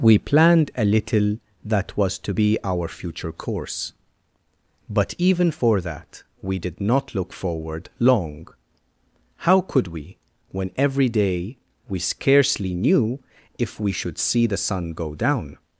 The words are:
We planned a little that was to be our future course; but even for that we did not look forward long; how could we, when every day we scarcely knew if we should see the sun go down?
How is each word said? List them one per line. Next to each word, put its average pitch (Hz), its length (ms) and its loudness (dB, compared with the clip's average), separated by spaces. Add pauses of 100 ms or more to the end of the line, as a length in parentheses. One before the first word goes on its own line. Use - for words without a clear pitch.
We 113 160 8
planned 160 580 4
a 120 80 0
little 104 540 2 (260)
that 104 320 -2
was 98 300 0
to 101 80 -2
be 104 320 2
our 90 240 -2
future 85 440 -8
course; - 640 -8 (920)
but 104 300 0
even 180 320 2
for 110 320 2
that - 400 -10 (180)
we 95 200 -2
did 87 200 -6
not 117 360 0
look 92 180 -4
forward 80 640 -6
long; 87 500 0 (920)
how 185 240 2
could 113 260 0
we, 82 320 -10 (300)
when 95 260 -2
every 135 320 2
day 101 480 0 (320)
we 98 100 -2
scarcely 127 760 0
knew 120 460 2 (380)
if - 220 -4
we 104 100 2
should 90 280 -6
see - 280 0
the 101 120 -2
sun 87 340 -4
go 78 220 -6
down? 101 420 -2 (240)